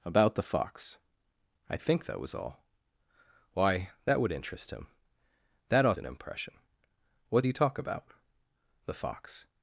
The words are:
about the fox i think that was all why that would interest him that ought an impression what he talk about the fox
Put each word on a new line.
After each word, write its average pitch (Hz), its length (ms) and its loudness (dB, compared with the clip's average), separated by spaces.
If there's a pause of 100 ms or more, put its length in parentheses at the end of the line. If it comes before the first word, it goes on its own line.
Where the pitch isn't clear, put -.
about 107 300 6
the 101 100 -2
fox - 540 -4 (720)
i - 80 -4
think - 280 0
that - 140 -8
was - 140 -8
all - 320 -10 (880)
why 92 380 2 (140)
that 135 140 4
would 110 120 2
interest - 400 -8
him - 160 -10 (840)
that 135 160 6
ought 107 140 2
an - 80 -10
impression - 480 -12 (760)
what 123 160 2
he 131 80 0
talk 139 240 0
about - 340 -8 (760)
the - 80 -8
fox - 520 -10 (160)